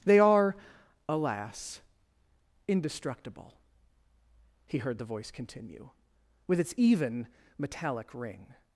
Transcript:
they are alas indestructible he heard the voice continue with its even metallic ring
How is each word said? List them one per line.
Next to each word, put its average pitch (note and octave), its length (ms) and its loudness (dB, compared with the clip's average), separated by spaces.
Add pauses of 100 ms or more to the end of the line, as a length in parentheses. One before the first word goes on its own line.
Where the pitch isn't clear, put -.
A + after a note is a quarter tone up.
they G3+ 160 8
are G3+ 360 6 (520)
alas A#2 720 -4 (840)
indestructible D3+ 920 -6 (1040)
he D3 140 -4
heard A#2+ 180 -4
the A#2 80 -8
voice A2 240 -8
continue A2+ 640 -14 (560)
with F3+ 120 2
its E3+ 160 -4
even D3+ 520 2 (320)
metallic C#3 560 -6
ring A#2+ 400 -12 (200)